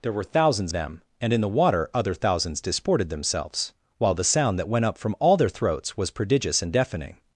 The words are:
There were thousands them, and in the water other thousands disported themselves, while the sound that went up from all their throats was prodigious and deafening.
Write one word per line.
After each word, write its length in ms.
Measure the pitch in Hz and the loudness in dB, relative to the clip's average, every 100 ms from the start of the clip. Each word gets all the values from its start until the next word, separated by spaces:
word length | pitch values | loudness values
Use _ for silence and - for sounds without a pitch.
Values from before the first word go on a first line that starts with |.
There 100 | 123 | -4
were 120 | 104 | -4
thousands 500 | 95 160 160 113 90 | -2 2 2 2 -2
them, 300 | 85 76 82 _ _ | -4 -6 -10 _ _
and 100 | 117 | 0
in 80 | 117 | 0
the 60 | 104 | 2
water 420 | 110 175 90 78 | 2 2 2 -2
other 200 | 123 101 | -2 -2
thousands 480 | 87 107 90 85 78 | 0 0 0 -2 -6
disported 480 | 92 - - 165 85 | -6 -4 0 0 0
themselves, 640 | 78 - 80 76 - - _ _ _ | -4 -4 -4 -6 -8 -10 _ _ _
while 180 | 107 | 0
the 80 | 90 | 2
sound 360 | 90 156 131 90 | 0 2 2 0
that 100 | 87 | 0
went 160 | 117 | 0
up 120 | 113 - | 0 -2
from 180 | 110 101 | -6 2
all 180 | 156 190 | 4 4
their 120 | 110 | 2
throats 480 | - 104 76 - - | 2 -2 -2 -6 -4
was 140 | 92 | -4
prodigious 500 | - 104 135 82 - | -4 0 0 2 -2
and 120 | 87 | 0
deafening. 440 | 120 131 90 71 - _ | 0 0 -4 -10 -14 _